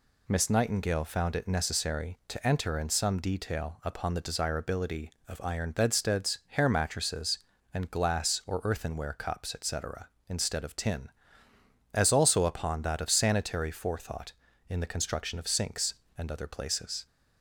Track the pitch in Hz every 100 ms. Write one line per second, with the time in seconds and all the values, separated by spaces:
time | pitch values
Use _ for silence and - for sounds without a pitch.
0 | _ _ - 95 - 110 120 104 90 80
1 | 78 90 85 82 - 92 - - 82 76
2 | 82 90 - - 123 143 90 78 78 -
3 | 104 95 92 95 - 80 76 80 - -
4 | 87 87 82 80 80 80 78 92 90 80
5 | 78 _ - 90 87 85 82 80 117 -
6 | - 101 - - _ - 143 87 78 -
7 | - 82 78 - - _ _ 92 90 85
8 | 87 82 - - - 92 107 107 80 80
9 | 73 - - - - - - 78 - -
10 | - _ - 87 - 78 80 - 113 73
11 | 67 _ _ - - - _ _ _ 104
12 | 98 131 156 101 85 - 85 80 78 80
13 | 78 - 110 104 - 85 80 - 90 82
14 | - - - - _ _ _ 90 85 87
15 | - 80 - 85 - - 104 - - -
16 | _ - 80 73 - - 71 - - -
17 | - _ _ _